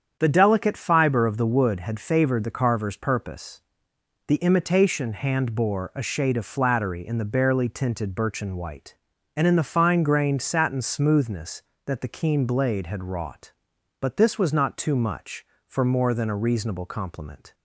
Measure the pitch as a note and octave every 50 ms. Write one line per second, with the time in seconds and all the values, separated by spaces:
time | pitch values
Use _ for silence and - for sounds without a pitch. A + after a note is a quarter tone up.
0 | _ _ _ _ D#3+ D#3 C3+ F3+ F#3+ G#3 A3 G#3+ - G#3+ G3 - - - E3+ D#3+
1 | D#3+ D3+ C#3 B2 A#2 A2+ G#2+ A2+ A#2 A2+ A#2 C3 C3 A#2 G2+ F2 F2 A2+ A2 G#2+
2 | - - D#3+ D#3+ D#3+ C3+ B2+ A2+ G2+ A2+ - - B2+ A#2+ A#2+ G#2+ G#2+ G#2 G2 _
3 | - C#3 C3 A#2 _ E2+ C2+ - - - - - _ _ _ _ _ _ _ _
4 | _ _ _ _ _ - D3 C#3+ E3+ F3 F#3 F#3 - - F3 F#3+ G3 F#3+ - -
5 | C3+ A2+ G#2 - - C#3 C3 C3 C3 A#2 A2 A#2 A#2 G#2+ G2+ F#2+ F#2 - _ -
6 | A#2 - - - C#3 C3 B2 A#2 G#2 - - C#3 C3 B2 B2 A#2 G#2+ F#2+ F2 F2
7 | F2 - A#2 A#2 G#2+ G#2 A2 C3 C3 C3 C3 C3 B2 A#2+ _ - C#3 B2 A2+ -
8 | A2 G2 F#2 A2 A2 A2 - - G#2+ G2 F#2 F2+ F2 E2 D2 C2+ _ - _ _
9 | _ _ _ _ _ _ _ D3+ D#3+ F3 F3 E3+ D3 - - E3+ E3+ E3+ F3 F3
10 | D#3+ C#3+ D3 D3 D3 C#3+ C#3 C3 - - - E3+ D#3+ - C3 C3+ A#2 - - -
11 | C#3+ D3+ D#3 D3+ C3 A2 G#2 E2+ D#2 - - - _ _ _ _ _ - C#3 -
12 | - A#2+ - - - D#3+ D3+ C#3+ C3 A#2 B2 C3 C3+ B2+ G#2+ G2 F2 E2 G#2 F#2+
13 | F#2 F#2 F#2 F2 E2 D2 - _ - - _ _ _ _ _ _ _ _ _ _
14 | - C3 - - G#3+ A3 - - F#3+ D3+ C#3 D#3 C#3 B2+ - - - D#3 C#3+ B2+
15 | A#2 G#2+ E2 - _ - - - _ _ _ _ _ _ - C3+ B2+ B2+ B2+ B2+
16 | B2+ B2 A#2+ A#2 A2+ A2 G#2 G2+ A2 A#2+ A#2+ A2 G2+ A2 F#2+ F2+ F2+ _ - A2
17 | G2 F2 - - D2+ D2+ D2+ _ _ - _ _